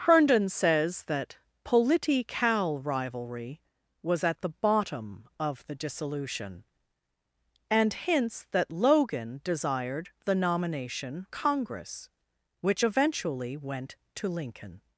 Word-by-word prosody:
Herndon 285 - +8
says 165 -2 +2
that 140 -4 -4 0.3
politi 260 +2 +4
cal 210 - +1
rivalry 130 -1 -5 0.4
was 170 0 0
at 165 -1 +1
the 180 - -2
bottom 155 - -1
of 150 -5 -3
the 150 - -7
dissolution, 140 - -6 1.1
and 220 -1 +4
hints 280 -10 0
that 180 -4 +1
Logan 170 - +3
desired 145 -1 -2 0.2
the 195 - +3
nomination 170 -4 -2
Congress 285 - -3 0.5
which 200 +5 +3
eventually 170 - +1
went 135 -2 -8 0.2
to 200 - -4
Lincoln. 115 - -8
165 Hz, 105 wpm, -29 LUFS, 135-215 Hz, 1.1 s, Herndon